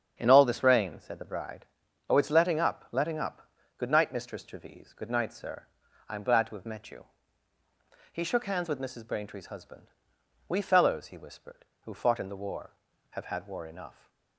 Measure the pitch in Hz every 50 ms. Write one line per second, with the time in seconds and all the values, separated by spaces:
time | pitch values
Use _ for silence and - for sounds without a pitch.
0 | _ _ _ _ 120 117 131 143 139 123 117 - - 131 127 117 101 87 82 -
1 | - - 92 85 - 98 95 85 76 - - - - _ _ _ _ _ _ _
2 | _ - 127 143 139 - 151 160 175 180 165 151 170 113 90 - - - - 123
3 | 151 165 156 156 127 85 - - - _ _ _ _ _ _ _ 131 120 147 156
4 | 160 - - 120 - - - 101 - - - 87 - 76 - - 87 - - _
5 | 107 104 120 120 117 110 - - - 80 78 - - _ _ _ _ _ _ _
6 | _ - 107 104 101 120 120 113 110 - 110 98 101 113 110 107 - - 65 60
7 | - _ _ _ _ _ _ _ _ _ _ _ _ _ _ _ _ _ _ _
8 | - _ _ - 170 - - 233 - 196 196 180 175 170 147 131 135 127 - 120
9 | 110 110 117 107 104 101 - 101 92 - 107 92 - _ - - 98 _ _ _
10 | _ _ _ _ _ _ _ _ _ _ 165 202 196 - 190 185 165 113 82 78
11 | - - 95 82 80 73 - - _ - - _ - _ _ _ _ 117 101 -
12 | - 123 117 113 101 95 101 95 101 98 90 76 76 - _ _ _ _ _ _
13 | _ _ - 98 - - - 90 95 104 98 90 82 80 85 92 85 65 - _
14 | _ _ _ _ _ _ _